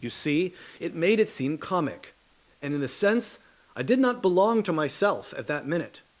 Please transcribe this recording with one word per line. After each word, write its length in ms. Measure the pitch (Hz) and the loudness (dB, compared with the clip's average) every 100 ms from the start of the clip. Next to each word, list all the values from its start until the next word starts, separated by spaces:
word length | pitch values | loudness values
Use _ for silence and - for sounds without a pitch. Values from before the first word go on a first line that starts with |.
You 80 | 120 | -2
see, 460 | - 156 147 180 - - - | 0 2 0 -2 -6 -20 -10
it 160 | 170 | -10
made 240 | 160 175 220 | -2 2 2
it 100 | 208 | 2
seem 300 | - 131 156 | 2 0 -4
comic: 560 | - 180 143 - - _ _ _ _ _ | -2 -2 -2 -6 -20 _ _ _ _ _
and 140 | 143 | -6
in 80 | 147 | -4
a 60 | 131 | 0
sense 500 | - 202 233 - - _ _ _ | 2 2 4 2 0 _ _ _
I 80 | - | -8
did 160 | 135 254 | 0 2
not 240 | 254 240 | 2 2
belong 400 | 190 180 208 226 | 2 4 4 2
to 100 | 202 | 0
myself 580 | 156 147 - 202 - - 139 | -2 0 2 2 0 -8 -10
at 80 | |
that 220 | 120 147 135 | -6 -6 -4
minute. 340 | 170 113 - _ _ | -6 -6 -14 _ _